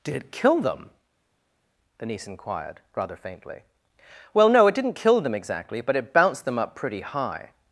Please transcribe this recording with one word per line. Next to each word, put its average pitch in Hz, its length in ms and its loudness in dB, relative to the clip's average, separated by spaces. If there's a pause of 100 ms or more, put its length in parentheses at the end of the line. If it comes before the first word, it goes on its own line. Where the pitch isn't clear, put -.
"Did 147 140 -8
it 131 160 -10
kill 311 300 2
them?" 110 300 -6 (1080)
the 113 80 -14
niece 107 220 -10
inquired, 95 540 -10 (120)
rather 92 220 -6
faintly. 87 500 -16 (720)
"Well, 214 160 6
no, 233 180 8
it 196 60 4
didn't 254 240 -4
kill 226 240 4
them 123 160 -2
exactly, 95 440 -8
but 131 140 -2
it 127 180 -4
bounced 170 340 2
them 123 120 -4
up - 160 -6
pretty 107 280 -8
high. 117 480 -8 (220)